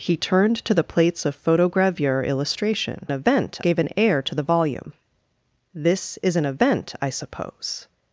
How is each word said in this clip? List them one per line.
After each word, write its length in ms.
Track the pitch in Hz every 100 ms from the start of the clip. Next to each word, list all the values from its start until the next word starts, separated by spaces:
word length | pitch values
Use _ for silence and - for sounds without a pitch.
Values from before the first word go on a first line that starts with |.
He 160 | - 165
turned 380 | - 185 208 226
to 80 | -
the 100 | 185
plates 440 | 151 - 170 - -
of 160 | -
photogravure 800 | - 165 180 190 190 170 143 131
illustration 800 | 131 135 143 - 208 214 - - -
event 500 | 139 147 269 143 -
gave 160 | 175 170
an 100 | 156 -
air 240 | 220 147
to 140 | -
the 80 | 143
volume. 500 | 147 170 160 123 - - _ _ _ _ _ _ _
"This 460 | 165 156 190 - -
is 160 | 185 170
an 80 |
event, 500 | 147 135 262 160 - -
I 80 | 139
suppose?" 800 | - - - - _ - - - _ _